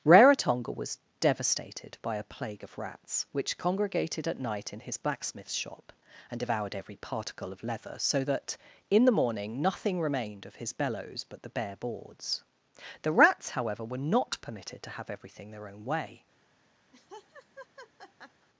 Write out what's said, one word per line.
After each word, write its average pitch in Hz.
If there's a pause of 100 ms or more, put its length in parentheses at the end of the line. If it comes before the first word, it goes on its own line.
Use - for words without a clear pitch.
Rarotonga 151
was 120 (220)
devastated -
by 113
a 104
plague 107
of -
rats, -
which -
congregated 180
at -
night 107
in 113
his -
blacksmith's -
shop, - (400)
and 120
devoured 110
every 98
particle -
of 95
leather, -
so -
that, 139 (340)
in 220
the 254
morning, 117
nothing 185
remained 120
of 113
his 113
bellows 107
but -
the -
bare 101
boards. - (580)
The 156
rats, 285
however, 117
were 123
not 160
permitted -
to 113
have -
everything 101
their 107
own 104
way. 120 (2500)